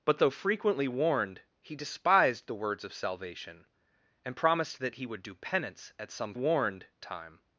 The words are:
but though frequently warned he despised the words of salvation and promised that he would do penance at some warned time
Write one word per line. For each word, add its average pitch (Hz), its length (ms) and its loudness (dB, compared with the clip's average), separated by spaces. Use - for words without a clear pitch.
but 147 160 4
though 143 120 6
frequently 190 560 0
warned 123 540 0
he - 140 -12
despised 151 720 4
the 117 80 -4
words 104 280 -2
of 98 100 -8
salvation 90 720 -8
and 127 100 -6
promised 165 440 2
that 127 160 -4
he 131 100 -8
would 107 180 -8
do 98 120 -10
penance - 640 -6
at 107 120 -10
some 104 220 -6
warned 123 540 0
time 82 420 -12